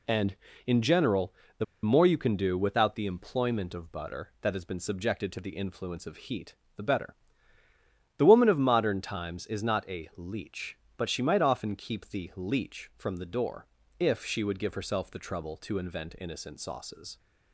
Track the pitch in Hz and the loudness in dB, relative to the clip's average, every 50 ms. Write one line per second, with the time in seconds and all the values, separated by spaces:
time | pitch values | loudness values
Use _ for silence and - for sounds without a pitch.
0 | _ - 110 110 101 98 95 _ - - - - _ - 123 120 113 127 165 180 | _ 2 2 2 2 0 -2 _ -20 -20 -20 -10 _ 2 2 4 4 4 4 4
1 | 165 120 101 95 90 - _ _ - _ _ _ 110 _ _ _ - 107 120 151 | 4 4 2 2 0 -2 _ _ -20 _ _ _ -6 _ _ _ 2 4 6 8
2 | 175 185 170 143 - 127 104 90 98 92 90 92 98 101 - 120 110 104 - - | 8 6 4 4 2 0 0 2 2 0 2 2 0 0 4 4 2 2 2 -2
3 | 104 98 90 90 - - - 127 123 123 117 107 92 87 87 87 85 80 - 80 | -4 -4 -4 -6 -10 -6 -2 0 0 0 0 -2 -4 -4 -6 -10 -10 -8 -10 -8
4 | 76 - 52 69 82 - _ _ - 104 92 98 90 - 95 87 - - 101 92 | -8 -8 -8 -10 -10 -12 _ _ -2 -2 -2 -2 -6 -6 -8 -6 -4 -6 -6 -2
5 | 95 117 98 - 104 92 - - 90 98 78 98 101 92 - - 95 90 87 87 | -2 -2 -2 -2 -4 -6 -6 -6 -8 -8 -6 -6 -6 -8 -6 -8 -8 -8 -8 -8
6 | - 82 80 - - - 131 87 85 - - _ _ _ _ - 107 120 135 - | -10 -14 -14 -14 -10 -8 -8 -8 -8 -12 -20 _ _ _ _ -8 -2 0 0 0
7 | - - - _ _ _ _ _ _ _ _ _ _ _ _ _ _ _ _ _ | -2 -8 -16 _ _ _ _ _ _ _ _ _ _ _ _ _ _ _ _ _
8 | _ _ _ - 143 170 220 240 247 220 180 143 135 131 120 113 107 107 101 95 | _ _ _ 6 10 10 10 10 10 6 6 4 4 6 6 6 4 4 0 0
9 | - - 104 92 85 85 85 90 - - 110 104 107 117 110 104 - - 95 87 | -2 -6 -6 -6 -6 -8 -8 -10 -6 -6 -4 -2 0 0 0 0 -2 -4 -10 -10
10 | 80 - - - 85 90 104 107 82 - - - - - - _ _ _ _ - | -10 -12 -14 -12 -10 -8 -8 -8 -10 -10 -12 -12 -12 -12 -14 _ _ _ _ -4
11 | 120 110 - - 123 147 185 208 165 139 127 - - 107 101 - - - 117 101 | -2 -2 -2 0 2 2 4 4 4 4 2 2 0 -6 -6 -6 -6 -8 -8 -8
12 | - - - 101 87 82 - 95 90 98 131 131 95 - - - - - _ _ | -6 -8 -6 -6 -6 -6 -8 -8 -4 -2 -2 -2 -2 -4 -10 -18 -18 -18 _ _
13 | - 110 95 87 90 87 90 123 120 78 - - - _ _ _ _ _ _ - | -6 -6 -6 -6 -8 -6 -4 -2 -2 -2 -6 -10 -16 _ _ _ _ _ _ 0
14 | 180 156 113 - - - - 117 104 101 98 95 104 98 - 98 95 - 104 95 | 0 0 0 0 -4 -6 -2 -2 0 0 0 -2 -2 -4 -4 -6 -6 -2 -4 -4
15 | 87 - - - - - 95 87 78 80 78 - - - 107 95 90 90 85 87 | -4 -6 -10 -12 -8 -6 -6 -6 -6 -8 -10 -10 -8 -4 -4 -4 -4 -4 -6 -8
16 | 80 82 - - 92 85 78 - - 80 73 - - - 69 64 - - - 80 | -8 -10 -10 -10 -10 -10 -10 -10 -10 -14 -12 -10 -10 -10 -10 -10 -10 -14 -16 -16
17 | 76 - - _ _ _ _ _ _ _ | -16 -18 -18 _ _ _ _ _ _ _